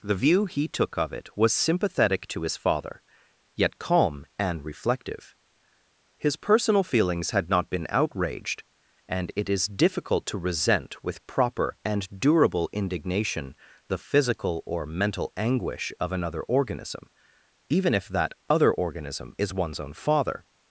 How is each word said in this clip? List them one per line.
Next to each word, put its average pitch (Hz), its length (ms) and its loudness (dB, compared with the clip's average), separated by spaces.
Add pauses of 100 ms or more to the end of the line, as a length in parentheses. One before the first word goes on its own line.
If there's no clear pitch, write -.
The 101 120 0
view 165 320 4
he 151 200 -2
took - 300 -2
of 78 160 -2
it - 240 -10
was 110 160 4
sympathetic 139 760 2
to 92 120 -6
his 80 160 -2
father, - 460 -2 (520)
yet 95 220 2
calm 85 480 2 (140)
and 85 260 -2
reflective. - 680 -4 (840)
His 147 200 0
personal 208 440 2
feelings 90 500 2
had 92 200 0
not 90 180 2
been 85 180 -2
outraged, 90 760 -2 (440)
and 92 280 -2
it 101 120 -2
is 98 200 0
difficult 104 600 0
to 101 120 -4
resent 87 640 0
with - 240 -6
proper 120 480 0 (100)
and 104 220 -2 (100)
durable 101 560 4
indignation 90 840 -4 (340)
the 92 80 0
physical 113 680 0
or 82 220 -4
mental 90 500 -2
anguish 101 640 -2
of 87 120 -2
another 85 320 -2
organism, 117 680 -4 (600)
even 175 240 2
if 95 140 0
that 87 260 0 (160)
other 156 220 6
organism 76 680 -4
is 95 160 -2
one's 87 260 -2
own 73 140 -8
father. 147 520 0 (240)